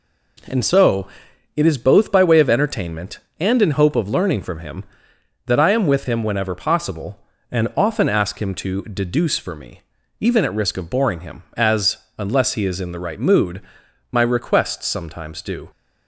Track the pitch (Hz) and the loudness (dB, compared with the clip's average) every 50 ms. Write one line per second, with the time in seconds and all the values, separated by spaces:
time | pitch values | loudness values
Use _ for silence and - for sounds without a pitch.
0 | _ _ _ _ _ _ _ - - - - 131 113 - - 190 190 131 98 98 | _ _ _ _ _ _ _ -20 -12 -4 -2 -2 0 2 4 6 6 6 4 0
1 | 95 - - - - - _ _ _ _ _ - 151 165 151 120 - 127 147 190 | -4 -8 -14 -20 -20 -20 _ _ _ _ _ 2 2 2 2 2 2 4 6 6
2 | 214 - - 185 190 165 165 160 147 135 117 127 147 143 - 113 90 85 82 80 | 4 4 2 2 4 6 6 6 6 4 2 2 0 -2 -2 -6 -6 -4 -6 -6
3 | 87 - - - _ _ _ _ 160 208 247 247 214 165 135 147 151 151 143 127 | -8 -10 -12 -18 _ _ _ _ 0 0 2 2 2 2 4 4 4 4 4 0
4 | 98 98 113 160 196 202 143 101 82 - 85 82 85 76 71 - - - _ _ | -2 0 -2 0 0 0 0 -2 -2 -6 -8 -8 -8 -8 -8 -10 -10 -12 _ _
5 | _ _ _ _ _ _ _ _ _ - 120 131 151 180 214 233 202 151 139 135 | _ _ _ _ _ _ _ _ _ 0 2 4 4 2 2 2 2 2 2 2
6 | - - 120 117 110 107 101 98 98 92 90 - - 151 165 165 - - 85 80 | 0 -2 -2 -2 0 -2 -2 -2 -2 -4 -6 -6 -2 -2 -2 0 -2 -6 -8 -8
7 | 71 87 104 _ _ _ _ _ _ _ - 120 110 117 - - 180 226 220 - | -10 -10 -12 _ _ _ _ _ _ _ -2 -2 -2 0 0 0 0 0 2 0
8 | 185 131 104 107 104 - - - 107 98 92 - - 95 92 98 - - 95 101 | 0 2 2 0 -2 -2 -4 -4 -4 -4 -4 -4 -4 -4 -4 -4 -6 -6 -6 -4
9 | 98 87 87 143 175 156 - - - 92 80 76 67 58 - - _ _ _ _ | -4 -2 0 0 0 0 -2 -4 -6 -10 -12 -12 -14 -18 -20 -20 _ _ _ _
10 | _ _ _ _ - 240 233 233 160 107 95 107 104 - - 98 85 85 - 131 | _ _ _ _ 0 2 2 2 0 2 0 -2 -2 -2 -2 -6 -6 -2 -2 0
11 | 139 120 90 82 85 82 - - - _ - - 117 110 110 107 95 - - - | 0 0 -2 -4 -10 -14 -14 -16 -20 _ -4 0 2 2 2 2 0 -2 -4 -6
12 | _ _ _ - 101 98 117 135 120 - - 110 101 95 87 87 92 87 87 87 | _ _ _ -6 -4 0 0 0 0 0 -2 -2 -2 -2 -2 -4 -6 -6 -6 -8
13 | 90 85 78 80 117 170 202 160 104 87 85 - - - - - _ _ _ _ | -8 -8 -6 -2 2 2 4 4 2 0 -4 -12 -14 -18 -20 -20 _ _ _ _
14 | _ _ - 120 120 120 123 120 - - - 170 107 - - - - - - 98 | _ _ -2 0 0 2 0 -2 0 0 0 0 0 0 -8 -8 -8 -6 -6 -6
15 | 85 82 - 87 80 78 78 - - - 92 76 73 - _ _ _ _ _ _ | -8 -8 -10 -10 -12 -10 -12 -10 -8 -8 -8 -8 -10 -14 _ _ _ _ _ _
16 | _ | _